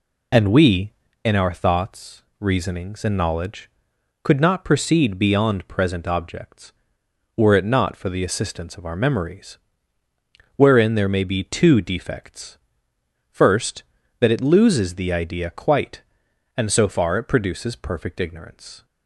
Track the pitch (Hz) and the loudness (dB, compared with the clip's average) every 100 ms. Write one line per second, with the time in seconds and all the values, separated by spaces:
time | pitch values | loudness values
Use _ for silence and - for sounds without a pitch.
0 | _ _ _ 120 101 120 156 92 104 _ | _ _ _ 2 4 6 6 4 -4 _
1 | _ _ 117 104 92 85 95 87 95 - | _ _ -2 0 -2 0 0 0 -2 -10
2 | - - _ _ 101 95 90 87 90 104 | -20 -20 _ _ 0 0 -2 -8 -12 -6
3 | 110 98 82 82 92 - - _ _ _ | -4 -2 -2 -2 -6 -12 -20 _ _ _
4 | _ _ - 139 160 185 - 147 - 165 | _ _ 0 2 2 0 -2 -2 2 2
5 | 127 92 104 98 110 98 - - 92 90 | 2 0 0 2 0 -4 -6 -4 -2 -4
6 | 85 87 87 - - _ - _ _ _ | -4 -6 -6 -16 -16 _ -20 _ _ _
7 | _ _ _ - 107 101 98 131 101 - | _ _ _ 2 4 4 2 0 -2 -4
8 | 98 92 90 - 110 - 90 - 85 87 | -8 -6 -6 -6 -8 -8 -14 -14 -10 -4
9 | 131 120 85 82 - - _ _ _ _ | -2 -2 -4 -10 -20 -20 _ _ _ _
10 | _ _ _ _ _ - 139 127 110 110 | _ _ _ _ _ 4 6 6 4 0
11 | 98 98 92 92 90 - 170 120 87 90 | 0 0 -2 -4 -4 2 4 4 2 -8
12 | - - - - - _ _ _ _ _ | -8 -14 -16 -20 -20 _ _ _ _ _
13 | _ _ _ _ 123 101 - - _ _ | _ _ _ _ 2 2 -4 -14 _ _
14 | _ _ 113 110 131 180 233 147 92 87 | _ _ 0 2 2 4 4 2 -2 -4
15 | 90 87 85 87 85 - - 143 - - | -4 -4 -6 -8 -8 -6 0 0 -2 -14
16 | _ _ _ _ _ - 107 - 101 - | _ _ _ _ _ -6 -2 0 0 0
17 | 85 95 127 131 98 82 117 - - 87 | -2 -4 -2 -2 -2 -6 -10 -10 -10 -10
18 | 92 - 87 82 82 _ - - _ _ | -10 -8 -10 -10 -20 _ -20 -20 _ _